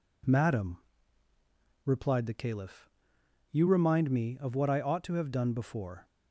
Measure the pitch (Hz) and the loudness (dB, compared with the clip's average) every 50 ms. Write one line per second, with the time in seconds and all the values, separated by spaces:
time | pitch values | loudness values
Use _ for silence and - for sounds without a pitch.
0 | _ _ _ _ - 131 127 139 151 170 147 110 98 90 87 - _ _ _ _ | _ _ _ _ 0 2 4 4 4 2 2 0 -2 -4 -8 -10 _ _ _ _
1 | _ _ _ _ _ _ _ _ _ _ _ _ _ _ _ _ _ 143 131 123 | _ _ _ _ _ _ _ _ _ _ _ _ _ _ _ _ _ -2 -2 0
2 | - 143 131 123 117 113 107 - - 120 113 101 95 95 - - - _ _ _ | 0 0 0 0 0 -2 -6 -6 -6 -6 -6 -6 -8 -12 -16 -20 -20 _ _ _
3 | _ _ _ _ _ _ _ _ _ _ - 147 165 180 190 180 170 160 160 165 | _ _ _ _ _ _ _ _ _ _ 2 2 4 6 6 4 4 4 4 2
4 | 165 139 131 120 113 117 127 - 147 131 117 135 143 139 139 143 127 139 156 180 | 2 2 0 0 0 -2 -6 -6 -6 -4 -2 0 0 0 0 0 0 -2 -2 -2
5 | - - 175 170 160 139 123 131 123 120 117 120 110 - - 113 95 87 90 98 | -4 -4 -4 -4 -4 -2 -2 0 0 0 -2 -2 -6 -6 -8 -8 -8 -8 -12 -16
6 | - _ _ _ _ _ | -20 _ _ _ _ _